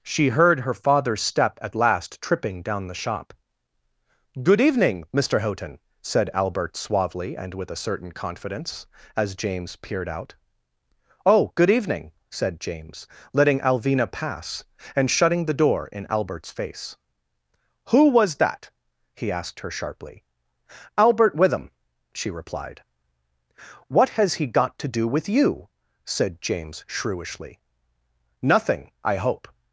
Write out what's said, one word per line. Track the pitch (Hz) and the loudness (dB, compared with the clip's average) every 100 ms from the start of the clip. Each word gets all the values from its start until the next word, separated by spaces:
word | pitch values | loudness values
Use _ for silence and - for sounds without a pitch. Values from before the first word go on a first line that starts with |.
She | - - 139 | -6 0 2
heard | 117 175 151 | 4 4 4
her | 127 | -2
father's | 117 139 143 127 107 | -2 2 2 2 -2
step | - - 117 - | -2 2 0 0
at | 107 | -8
last | 110 117 92 - - | 2 2 2 -4 -14
tripping | - 170 110 92 | -2 -2 -2 -6
down | 90 101 92 | -4 -4 -6
the | 87 | -8
shop. | 87 85 - - _ _ _ _ _ _ _ _ _ 131 | -6 -6 -8 -20 _ _ _ _ _ _ _ _ _ -2
"Good | 127 196 | 2 4
evening, | 285 262 160 92 80 | 4 4 2 0 -2
Mister | 139 - 113 | -2 2 0
Houghton," | 110 - 82 69 _ _ | 0 -4 -10 -12 _ _
said | - 123 98 | -2 0 2
Albert | 95 98 90 85 | 0 0 0 -4
suavely | - - 101 90 90 92 - | -8 -2 0 0 -4 -8 -8
and | 92 | -8
with | 92 92 | -8 -8
a | |
certain | 85 - 98 90 | -6 -6 -6 -8
confidence, | - 90 87 98 98 170 - - - - | -8 -8 -8 -8 -8 -8 -12 -18 -20 -8
as | - 104 | -4 -4
James | 95 104 92 87 | -2 -4 -4 -8
peered | - - 98 87 | -14 -8 -6 -6
out. | 80 135 - _ _ _ _ _ _ _ _ | -8 -10 -20 _ _ _ _ _ _ _ _
"Oh, | 190 214 127 | 4 4 4
good | - 175 | 4 4
evening!" | 233 190 90 80 _ _ | 4 0 -4 -6 _ _
said | - 101 82 | -4 -4 -2
James, | - 82 78 - - - - | -8 -8 -12 -18 -20 -20 -4
letting | 139 143 135 | 2 4 4
Alvina | 131 127 127 135 113 | 2 0 2 2 0
pass, | - 156 80 - - - _ - | -4 -8 -8 -10 -12 -14 _ -4
and | - 131 | 0 0
shutting | - 170 175 | 2 2 2
the | 156 | -2
door | 143 151 92 69 | 2 2 2 -4
in | 101 - | -10 -2
Albert's | 110 95 87 - | -2 -2 -8 -10
face. | - 98 - - - _ _ _ _ _ _ _ _ - | -8 -8 -8 -16 -18 _ _ _ _ _ _ _ _ 2
"Who | 254 302 | 6 6
was | 240 202 147 | 6 2 2
that?" | 135 - - _ _ _ _ - | 0 0 -14 _ _ _ _ -8
he | 110 | -4
asked | 87 85 - | -4 -6 -10
her | 95 | -10
sharply. | - 80 - 76 - _ _ _ _ _ - - - | -6 -8 -8 -18 -18 _ _ _ _ _ -20 -8 4
"Albert | 226 214 220 | 4 6 2
Witham," | 156 180 104 - _ _ _ _ | 6 2 2 -6 _ _ _ _
she | - 104 | -8 -8
replied. | 82 - 71 69 - _ _ _ _ _ _ _ _ - - _ | -8 -8 -10 -10 -16 _ _ _ _ _ _ _ _ -20 -20 _
"What | 147 254 | 2 4
has | - 196 | 2 0
he | - 135 | 0 0
got | 131 127 - | 0 0 -4
to | 135 | -6
do | 117 113 | -2 0
with | 143 - | -2 0
you?" | 233 269 71 - _ _ _ | 2 2 0 -12 _ _ _
said | - - 101 85 | -10 -4 -4 -4
James | - 92 78 - - | -6 -6 -6 -16 -12
shrewishly. | - 113 92 82 - 73 - _ _ _ _ _ _ _ _ | -8 -6 -6 -10 -12 -16 -18 _ _ _ _ _ _ _ _
"Nothing, | 127 202 - 76 67 _ | 2 2 2 -4 -6 _
I | - 95 | -4 -2
hope." | 117 - - _ _ | -2 -4 -12 _ _